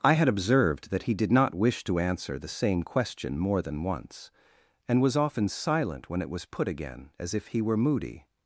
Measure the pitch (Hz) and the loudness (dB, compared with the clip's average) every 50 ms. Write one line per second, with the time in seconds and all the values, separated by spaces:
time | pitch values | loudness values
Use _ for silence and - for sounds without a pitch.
0 | - 135 160 156 156 135 107 98 90 101 127 135 117 82 73 - - - 98 92 | 6 6 6 6 4 4 4 2 2 4 4 6 6 4 2 -2 -4 -4 -4 -2
1 | - - 110 87 110 87 117 127 139 - - 87 104 123 113 - - - 90 85 | 0 -2 0 0 2 4 6 4 4 2 2 2 2 2 2 0 -4 -2 0 0
2 | 87 90 92 - - - 67 67 76 80 - - 123 107 95 87 82 - - 131 | 2 0 -2 -4 -4 -8 -8 -8 -8 -10 -6 -2 0 0 2 0 -2 0 -2 -2
3 | 120 - - - - 67 69 76 90 98 101 95 80 73 73 76 82 95 90 64 | -2 -2 -6 -8 -6 -6 -2 -2 0 0 0 0 -2 -2 -6 -4 -4 -4 -4 -6
4 | 52 - - - - - _ _ _ _ _ _ _ _ _ _ _ - 123 123 | -8 -14 -20 -20 -20 -20 _ _ _ _ _ _ _ _ _ _ _ 0 2 2
5 | 131 135 117 147 147 147 - 120 104 98 - - - 160 156 165 139 92 73 65 | 2 2 2 0 0 0 0 -2 -2 -2 -2 -4 -2 0 0 0 0 -2 -6 -8
6 | - - 85 90 85 67 80 85 - _ - - 151 110 80 71 78 67 62 62 | -8 -6 -4 -4 -4 -4 -6 -8 -8 _ -6 -4 -4 -4 -4 -6 -8 -10 -10 -14
7 | 67 69 _ - 90 87 107 107 - - - 117 110 110 110 107 117 147 147 107 | -16 -18 _ -10 -8 -4 -4 -6 -6 -4 -4 -2 0 0 2 2 2 2 0 0
8 | - 60 - - _ _ _ _ _ | -2 -6 -10 -14 _ _ _ _ _